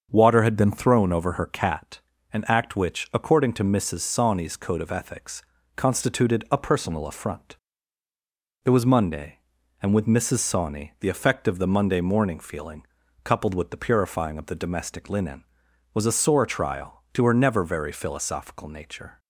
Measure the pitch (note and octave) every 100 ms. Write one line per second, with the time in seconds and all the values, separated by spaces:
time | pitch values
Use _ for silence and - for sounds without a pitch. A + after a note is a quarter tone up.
0 | _ A2 A2 A2+ A2 A2 G#2 - B2+ A#2+
1 | F#2+ E2+ F2 F2 E2+ - F#2 D#2+ _ -
2 | _ _ _ G#2+ - A2+ - G2+ F2 -
3 | - A#2 - D#3 C3 - G2 G2+ - F2
4 | - - A#2 F#2+ D#2+ - - E2+ E2 F2+
5 | - - - - _ _ _ - C3 A#2+
6 | B2 - B2 A#2 - C#3 - D3 - D#2
7 | D2 - G#2+ - _ - _ _ _ _
8 | _ _ _ _ _ _ - B2 A#2+ B2+
9 | F#2 D2+ D2 _ _ _ _ _ G2 G#2+
10 | G#2+ A#2 - B2 - F#2+ D#2+ D2 D2 _
11 | F#2+ E2+ C3+ C3 - F2+ F#2 G2 G2+ F2+
12 | F2 G#2+ G2+ E2 - D2+ D#2+ D#2 _ _
13 | _ _ - A#2 G#2+ F2+ E2+ - - A2+
14 | F#2 - D#2 D#2 D#2+ E2+ E2+ F2 - -
15 | - G2+ E2+ C#2 _ _ _ _ _ A2
16 | A2 - - D3 A2+ - D2+ C#2 C#2+ _
17 | _ - A#2+ A#2 C3+ A2 E2 E2 D2 -
18 | E2 C#2+ - D2+ - - D#2 D2+ - -
19 | - _